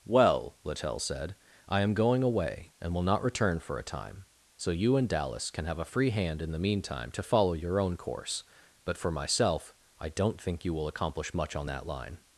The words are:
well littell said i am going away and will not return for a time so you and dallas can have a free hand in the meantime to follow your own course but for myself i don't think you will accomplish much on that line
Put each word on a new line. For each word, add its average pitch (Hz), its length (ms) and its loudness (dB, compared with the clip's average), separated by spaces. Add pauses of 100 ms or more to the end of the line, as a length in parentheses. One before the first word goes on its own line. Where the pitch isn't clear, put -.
well 92 580 6
littell 67 360 -4
said 73 360 -6 (340)
i 98 120 4
am 104 120 4
going 120 300 4
away 101 580 0
and 85 120 -2
will 87 100 2
not 95 200 2
return 90 360 2
for - 180 -6
a - 60 -8
time 62 420 -10 (320)
so - 140 -2
you 110 260 2
and 127 100 2
dallas 71 440 -2
can 82 140 -4
have 80 140 -4
a 80 60 -2
free 131 240 0
hand 87 320 0
in 80 100 -4
the 80 80 -4
meantime 92 520 -2
to 101 120 -6
follow 98 300 4
your 85 260 0
own 90 180 0
course - 460 -8 (400)
but 87 140 -2
for 87 140 -2
myself 78 640 0 (240)
i 78 100 -6
don't 101 320 0
think 87 240 -4
you 87 80 0
will 78 140 -2
accomplish 80 460 -4
much 80 220 -2
on 73 120 -4
that 69 200 -6
line 71 340 -8 (180)